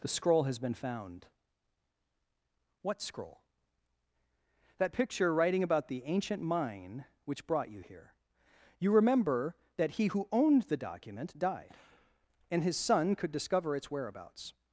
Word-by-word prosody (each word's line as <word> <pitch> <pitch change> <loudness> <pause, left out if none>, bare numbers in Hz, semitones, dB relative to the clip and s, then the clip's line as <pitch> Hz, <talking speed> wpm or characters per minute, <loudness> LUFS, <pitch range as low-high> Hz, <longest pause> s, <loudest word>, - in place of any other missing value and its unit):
The - - -5
scroll 165 -2 +4
has 130 -3 -3
been 125 -1 -3
found." 110 -8 -9 1.5
"What - - -4
scroll?" - - -9 1.4
"That 185 -2 0
picture 195 -9 +1
writing 175 +4 +3
about 160 -4 +1
the 125 -1 -7
ancient 195 +5 -1
mine 130 - -4 0.2
which 140 -1 -7
brought 155 -8 -1
you 105 -3 -15
here. 85 - -21 0.6
You 195 +3 +2
remember 215 - +4 0.2
that 160 -4 0
he 215 +3 +1
who 200 0 -1
owned 275 +2 +6
the 150 - -2
document 115 - -10
died, 185 +1 -3 0.7
and 170 -2 0
his 180 -2 +1
son 200 -4 +3
could 180 -4 -4
discover 155 0 -1
its 140 +2 -9
whereabouts. 140 -4 -9
165 Hz, 140 wpm, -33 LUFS, 135-190 Hz, 1.5 s, owned